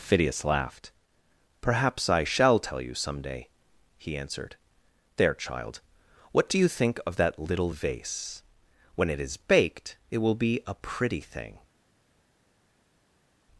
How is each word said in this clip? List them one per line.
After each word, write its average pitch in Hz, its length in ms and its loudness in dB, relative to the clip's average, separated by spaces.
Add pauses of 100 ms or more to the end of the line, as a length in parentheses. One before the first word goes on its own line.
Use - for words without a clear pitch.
Phidias 85 420 2
laughed. 69 480 -2 (680)
"Perhaps 123 480 0
I 85 140 4
shall 127 360 4
tell 65 220 -6
you 62 140 -10
some 71 260 -6
day," 65 280 -10 (500)
he 78 180 -8
answered. - 380 -10 (640)
"There, 82 180 6
child, 62 440 -10 (520)
what - 180 2
do - 80 2
you 185 100 6
think 120 380 0
of 87 120 -4
that 85 200 2
little 87 320 0
vase? - 720 -6 (540)
When 90 140 2
it 71 100 -2
is 69 160 -6
baked - 600 2 (120)
it 113 100 -2
will 110 160 2
be 117 300 0
a - 80 -8
pretty 117 460 -4
thing." 55 400 -12 (2000)